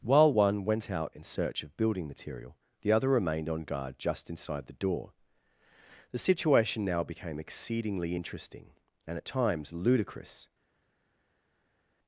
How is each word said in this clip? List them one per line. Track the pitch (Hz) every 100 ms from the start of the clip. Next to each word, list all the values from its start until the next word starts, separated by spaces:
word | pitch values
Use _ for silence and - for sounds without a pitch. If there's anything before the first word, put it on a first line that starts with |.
While | 107 139 156
one | 113 101 104
went | 95 110 -
out | 90 80
in | 73
search | 78 - 78 -
of | 73
building | - 110 95 78
material | 69 - 64 60 - _ _
the | 101
other | 110 131
remained | 131 87 80 78
on | 80
guard | 78 71 67 -
just | 82 78 -
inside | 82 - 73 67
the | -
door. | 95 82 50 _ _ _ _ _ _ _ - - _
The | 123
situation | - 180 156 131 113 110
now | 95 87
became | - 85 87 76
exceedingly | 78 - - 113 110 98 85
interesting, | 90 85 80 - 85 85 _ _ _ -
and |
at | 85
times | - 131 117 82 76
ludicrous. | 85 98 127 98 - - - - _ _ _ _ _ _ _ _ _ _ _ _ _ _ _